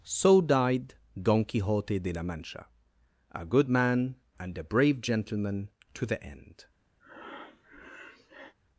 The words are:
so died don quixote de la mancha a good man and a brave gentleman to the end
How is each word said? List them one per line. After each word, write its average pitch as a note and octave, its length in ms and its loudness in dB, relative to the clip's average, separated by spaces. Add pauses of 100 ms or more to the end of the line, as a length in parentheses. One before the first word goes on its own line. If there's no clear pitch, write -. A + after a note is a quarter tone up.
so F#3+ 380 6
died C3 540 0 (240)
don G#2+ 260 4
quixote G#2 540 -2
de F2+ 140 -4
la E2 100 -6
mancha E2 440 -8 (640)
a F2 140 -10
good B2+ 240 2
man B2 480 2 (240)
and F#2 180 -8
a E2+ 60 -8
brave C3 380 2
gentleman G#2 720 -2 (240)
to - 100 -4
the G#2+ 180 -4
end - 420 -20 (2250)